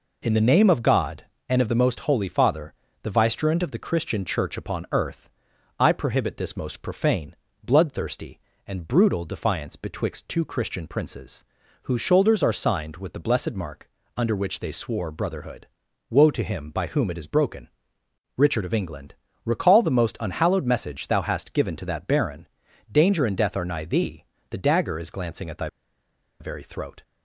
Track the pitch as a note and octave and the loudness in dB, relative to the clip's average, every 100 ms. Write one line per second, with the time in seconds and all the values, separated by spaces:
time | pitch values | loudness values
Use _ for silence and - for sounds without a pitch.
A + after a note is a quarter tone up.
0 | _ _ A#2+ A2 A2+ E3 G#3+ C3+ B2 G#2+ | _ _ 0 4 6 6 6 4 4 2
1 | D2+ D#2 - _ - B2+ A2+ A#2+ B2+ - | 0 -8 -16 _ -2 0 2 4 2 2
2 | - B2+ F#2+ - B2 D#2 D2+ _ _ _ | 0 0 0 2 2 2 -12 _ _ _
3 | G#2+ G#2 A2+ - D#3 E3 E3+ A#2 - E3 | -2 2 2 2 0 0 -2 -6 -2 -2
4 | - G#2+ F#2 - F#2 - - F2+ E2+ C3 | 0 -4 -2 -2 -2 -4 -4 -6 -2 -2
5 | D#2 - _ _ _ _ _ _ C3 F3 | -2 -8 _ _ _ _ _ _ 2 2
6 | C3+ A#2+ G#2 - F2 - D#2 - - - | 0 0 -2 -2 -6 -4 -8 -6 -8 -2
7 | D#3 G2 D2 - _ _ - C#3 E3+ - | 0 0 -4 -16 _ _ 2 4 4 -2
8 | D#2+ - D2 - _ _ - F#2+ D#2+ C#3 | -6 -6 -10 -16 _ _ -8 -8 0 4
9 | G#3 F#2 D#2+ - A2+ F2 D2+ - G#2 - | 4 2 -4 -2 -2 -2 -6 -8 -8 -4
10 | G2+ - - - - - - - D#2+ A2 | -4 -6 -6 -4 -4 -4 -4 -6 -6 -6
11 | E2 C#2 C2+ - _ _ _ _ - B2 | -6 -8 -10 -12 _ _ _ _ -4 -2
12 | - F#3 G3 G#3+ C#3 - B2+ F2+ D#2 D#2+ | 4 4 6 2 2 2 0 0 -4 -8
13 | F#2+ - G#2+ B2 - G2+ D#2+ D2 - _ | -8 -6 0 0 0 -4 -6 -10 -20 _
14 | _ - A#2 G2+ G2 - E2+ - - A2 | _ -4 -2 0 -2 -4 -2 -2 -2 -4
15 | E2+ D#2+ F#2+ D#2 D#2 B1+ - _ _ _ | -4 -4 -6 -6 -10 -14 -18 _ _ _
16 | _ A#2 D#3 - F2 F#2 D2 F#2+ E2+ D3+ | _ 6 6 4 -4 -4 -4 -4 -2 0
17 | G#2+ E2 D2 D3+ D3 C#2+ - _ _ _ | 0 -2 -2 0 0 -4 -18 _ _ _
18 | _ _ _ - C#3 A#2 F2+ G#2+ F2 D2 | _ _ _ 2 2 2 0 -2 -2 -8
19 | C#2 - _ _ - A#2 - G#3 G3 B2 | -14 -20 _ _ -4 2 6 6 6 2
20 | A#2 - G#2+ - E3+ F#3+ B2+ A#2+ - D2 | 2 0 -6 0 2 2 2 0 -2 -8
21 | - G#2 F#2+ F#2 - - G#2 D#2+ F2 E2 | -2 0 0 -2 -2 -2 -2 -2 -4 -6
22 | - C#3+ F#2 D2 E2+ _ _ _ _ C#3+ | -2 0 0 -6 -18 _ _ _ _ 2
23 | F3+ E3+ A#2 F#2+ G#2 G2 F2 E2 D#2+ C#3+ | 4 2 0 2 0 0 -4 -4 -2 -2
24 | G#2 D#2 _ _ _ - C#3 E3+ B2 D#2+ | -2 -8 _ _ _ -2 2 2 0 -4
25 | E2 G2 F2 - E2 D#2 D#2 _ _ _ | -6 -6 -6 -6 -8 -6 -8 _ _ _
26 | _ _ _ _ D#2+ D2+ - - C#2+ - | _ _ _ _ -10 -10 -10 -10 -10 -12
27 | _ _ | _ _